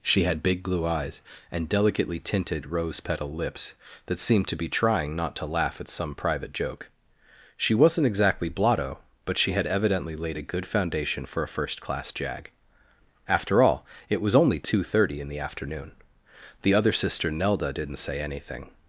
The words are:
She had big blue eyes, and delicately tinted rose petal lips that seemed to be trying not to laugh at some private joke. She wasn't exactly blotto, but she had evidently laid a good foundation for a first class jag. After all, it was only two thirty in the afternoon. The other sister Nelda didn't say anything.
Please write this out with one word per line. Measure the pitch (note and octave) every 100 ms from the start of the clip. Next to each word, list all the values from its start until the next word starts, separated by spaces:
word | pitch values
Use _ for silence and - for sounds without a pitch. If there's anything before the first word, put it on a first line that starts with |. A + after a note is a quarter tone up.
She | - G2+
had | F2 E2
big | F#2 F#2
blue | F#2 F2+
eyes, | E2 D#2+ C#2+ - - - _
and | E2+ E2
delicately | G2+ G#2+ G2 - E2+
tinted | - G2 F2+ D#2 C#2
rose | E2+ E2 -
petal | - D#2+ D2
lips | E2 D2+ - - - - - -
that | F2+
seemed | - A2 F#2+
to |
be | E2+ E2
trying | - A2+ G2+ D2
not | D#2+ D#2+ -
to |
laugh | D2+ E2 D2 -
at | -
some | - D2+
private | C#2+ E2+ D2+ -
joke. | - C#2 - - _ _ _ _ - -
She | - -
wasn't | A2 D#3+ - C3+
exactly | G2+ G2+ - E2+
blotto, | - G#2+ G#2+ C2+ C#2+ _ _
but | - F#2
she | -
had | F2+ D#2+
evidently | G2 G#2 F#2+ D#2
laid | D#2+ E2 D#2
a | -
good | F#2
foundation | - G#2+ F2 D#2+ D2 -
for | C2+ -
a | D2
first | - D2 -
class | - C#2+ -
jag. | - C2+ B1 - _ _ _ _ _ _ _ -
After | F#2 - G2
all, | B2 C#2 - - -
it | G2
was | G#2
only | B2 E3 G#2
two | - G#2
thirty | F2 A2 F#2 C#2+
in | C#2+
the | C#2+
afternoon. | C#2+ - C#2+ D2+ C2+ - _ _ _ - - -
The | G2
other | G2 G#2+
sister | - F#2+ - E2+
Nelda | D#2 G2 G2+ C#2+
didn't | D2 D2 C#2
say | - C#2+
anything. | D2 C#2 - - - _